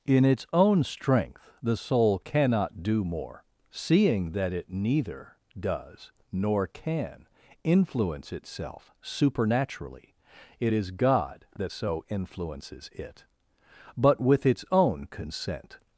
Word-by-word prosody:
In 135 -1 +6
its 135 -4 +3
own 185 0 +6
strength 130 -2 -1
the 115 -1 0
soul 110 -6 +2
cannot 115 - 0
do 110 0 +1
more, 85 -3 -7 0.3
seeing 140 - +2
that 95 -2 -2
it 90 - -6
neither 105 - -3 0.2
does, - - -6 0.2
nor 100 0 0
can, 160 - -6 0.4
influence 125 - +1
itself - - -11
supernaturally; 120 - -1 0.5
it 115 -2 +1
is 105 -4 -1
God 130 +8 +1
that - - -5
so 80 -1 -4
influences 90 -7 -8
it, - - -14 0.7
but 140 +1 +5
with 135 +2 +4
its 130 - +3
own 170 - +4
consent. - - -9
115 Hz, 115 wpm, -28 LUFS, 95-140 Hz, 0.7 s, In